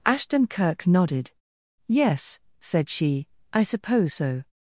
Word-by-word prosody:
Ashton 270 +1 +3
Kirk 180 -4 -2
nodded. 170 -8 +2 0.5
"Yes," 230 - +1 0.2
said 160 -5 -1
she, 145 -2 0 0.2
"I 220 0 +3
suppose 210 -5 +1
so." 135 -3 -2
180 Hz, 115 wpm, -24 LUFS, 145-230 Hz, 0.5 s, Ashton